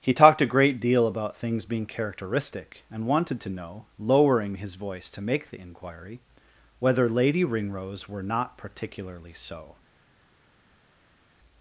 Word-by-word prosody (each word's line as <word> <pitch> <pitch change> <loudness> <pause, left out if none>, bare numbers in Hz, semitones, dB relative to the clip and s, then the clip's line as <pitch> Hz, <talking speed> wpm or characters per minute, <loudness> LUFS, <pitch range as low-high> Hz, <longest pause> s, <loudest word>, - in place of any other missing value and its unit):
He 130 - +2
talked 155 0 +10
a 140 - +5
great 135 +1 +4
deal 120 -1 +4
about 110 -1 -4
things 115 -2 -4
being 110 -1 -4
characteristic, 105 -3 -6
and 110 0 -7
wanted 140 -1 0
to 100 - -8
know, 90 +4 -11
lowering 120 -4 +4
his 95 -1 -10
voice 95 -1 -9
to - - -11
make 130 +8 -3
the - - -14
inquiry, 90 +5 -15 0.6
whether 125 -1 +3
Lady 135 +9 +2
Ringrose 100 - -4
were 100 -1 -9
not 115 +5 -3
particularly 90 -3 -12
so. - - -10
110 Hz, 140 wpm, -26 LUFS, 95-125 Hz, 0.6 s, talked